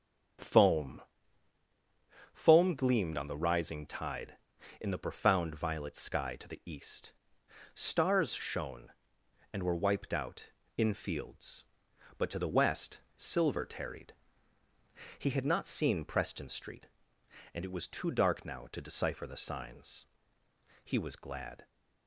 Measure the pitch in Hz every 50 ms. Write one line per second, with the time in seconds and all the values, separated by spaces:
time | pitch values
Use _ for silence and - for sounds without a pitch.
0 | _ _ _ _ _ _ _ - - - - 113 101 95 82 78 73 65 65 -
1 | - _ _ _ _ _ _ _ _ _ _ _ _ _ _ _ _ _ _ _
2 | _ _ - - - - _ - - 165 156 165 180 185 160 131 135 127 127 113
3 | 92 80 78 73 71 71 71 76 82 85 87 87 82 - 80 76 73 - - -
4 | 82 73 65 62 58 - - _ _ _ _ _ - - - - - 101 92 85
5 | - 82 - - - 110 95 90 85 82 76 78 85 80 80 78 73 73 - -
6 | - - - 76 69 65 64 - - - 80 - _ 87 78 71 - - - -
7 | - - _ _ _ _ - _ _ _ - - - - _ - - - - -
8 | 160 180 202 196 165 - - - - - - 95 78 67 64 60 58 - - _
9 | _ _ _ _ _ _ _ _ - _ - 98 90 90 87 85 98 98 101 98
10 | - - 87 78 65 64 - - - - _ _ _ _ _ - 113 110 101 -
11 | - - 82 73 62 57 57 - - - - - - _ _ _ _ _ _ _
12 | - - - _ 95 90 - 92 85 80 82 127 139 95 73 - - - - -
13 | _ _ _ - - - - 175 165 151 - 73 69 - - - 69 - - -
14 | - - - _ _ _ _ _ _ _ _ _ _ _ _ _ _ _ _ -
15 | - - - - - 143 120 135 127 143 170 190 - - - - 156 135 104 82
16 | 76 - - 104 87 - - - 71 - - - - - 98 - - - _ _
17 | _ _ _ _ _ _ - - - - _ 87 87 92 92 87 - - - -
18 | - 170 131 113 101 92 85 - - 73 67 64 62 - - - 73 - - -
19 | - 80 73 - - 67 67 - - - 71 67 62 57 58 - - - - -
20 | - _ _ _ _ _ _ _ _ _ _ _ _ _ - - _ - - 113
21 | 82 73 71 - - 69 69 67 64 58 58 - - _ _ _ _ _ _ _
22 | _